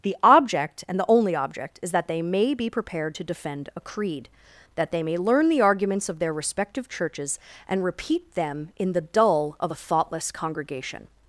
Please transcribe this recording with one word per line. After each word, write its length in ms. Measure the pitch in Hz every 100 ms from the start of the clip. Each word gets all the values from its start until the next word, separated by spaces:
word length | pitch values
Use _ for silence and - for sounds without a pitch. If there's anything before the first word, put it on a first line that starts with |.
The 120 | 202 -
object, 600 | 226 294 262 156 151 - -
and 120 | 185
the 60 | -
only 280 | 233 208
object, 440 | 160 135 - 135 -
is 100 | 180
that 160 | 175 170
they 140 | 165
may 320 | 170 190 240
be 160 | 269 226
prepared 480 | 233 - 165 156
to 80 | 156
defend 460 | 175 170 151 143 143
a 60 | -
creed. 480 | - - 208 143 - _ - - -
That 160 | - 160
they 100 | 170
may 160 | 160 170
learn 320 | 190 262 320
the 120 | 311
arguments 460 | 202 202 196 196 -
of 120 | 160
their 140 | 165
respective 540 | 156 - - 202 - 247
churches 520 | - 160 - 143 - - - -
and 160 | 190
repeat 520 | 185 170 - 330 -
them 380 | - 156 147 156 _
in 160 | 185
the 80 | 175
dull 540 | 156 220 220 156 147 -
of 140 | 170
a 40 |
thoughtless 580 | 156 - 160 - 160 -
congregation. 760 | - 160 156 143 135 - 127 107 _